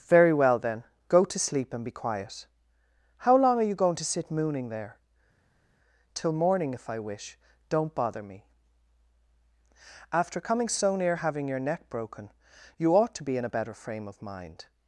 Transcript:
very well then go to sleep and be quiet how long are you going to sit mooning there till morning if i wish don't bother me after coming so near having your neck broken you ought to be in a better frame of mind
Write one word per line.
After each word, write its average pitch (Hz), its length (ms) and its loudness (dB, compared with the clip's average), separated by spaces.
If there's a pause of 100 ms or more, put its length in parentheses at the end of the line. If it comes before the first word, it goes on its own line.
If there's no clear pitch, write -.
very 170 260 8
well 131 260 4
then 117 240 -4 (240)
go 175 180 6
to - 140 -8
sleep - 340 -2
and 117 120 -8
be 120 60 -6
quiet 104 560 -6 (680)
how 254 200 6
long 254 220 4
are 226 40 2
you 208 120 0
going 180 220 2
to 160 80 -8
sit - 260 -4
mooning 151 380 -2
there 110 280 -10 (1160)
till 165 180 -2
morning 165 420 0
if - 160 -12
i 113 80 -6
wish 104 400 -10 (320)
don't 160 240 -2
bother 110 280 -4
me 98 240 -18 (1700)
after 170 280 -2
coming 226 280 -2
so 196 280 0
near 175 200 0
having 147 320 -4
your 131 120 -4
neck 147 280 -6
broken 107 440 -10 (460)
you 165 180 4
ought 226 180 4
to 156 100 -14
be 131 140 -2
in 120 80 -4
a 110 60 -6
better 110 240 -4
frame 107 340 -10
of 101 140 -16
mind 95 440 -14 (220)